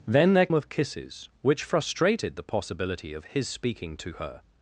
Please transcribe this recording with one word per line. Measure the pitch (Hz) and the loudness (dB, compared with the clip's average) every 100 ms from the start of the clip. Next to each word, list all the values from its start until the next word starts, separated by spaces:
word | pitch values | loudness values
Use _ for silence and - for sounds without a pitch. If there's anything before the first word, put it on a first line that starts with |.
| - | 4
Then | 127 175 | 6 8
there | 190 180 | 6 6
of | 160 - | 2 0
kisses | - 143 - 65 - - _ | -4 -4 -4 -14 -16 -20 _
which | 123 151 | 2 2
frustrated | - 170 - - 175 226 92 | 0 -2 -2 0 0 2 -4
the | 80 | -8
possibility | - 107 - 82 92 87 80 | -4 -4 -4 -6 -4 -4 -8
of | 76 - | -10 -6
his | 143 123 | -4 -4
speaking | - 127 110 82 80 | -4 -6 -4 -10 -10
to | 92 | -12
her. | - 76 64 _ _ | -10 -10 -12 _ _